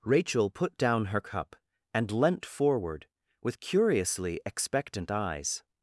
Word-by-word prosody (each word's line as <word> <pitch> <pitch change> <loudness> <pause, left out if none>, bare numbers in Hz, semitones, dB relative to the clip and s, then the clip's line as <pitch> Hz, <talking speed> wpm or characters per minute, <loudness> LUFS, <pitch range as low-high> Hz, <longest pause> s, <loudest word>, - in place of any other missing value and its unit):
Rachel 100 - +3
put 175 - -3
down 115 -5 +3
her 105 +1 0
cup - - -7 0.4
and 110 -1 +1
leant 150 +12 +3
forward 120 - 0 0.4
with 120 - -3
curiously 95 - +2
expectant 105 - -2
eyes. 90 -9 -2
110 Hz, 125 wpm, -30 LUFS, 95-135 Hz, 0.4 s, Rachel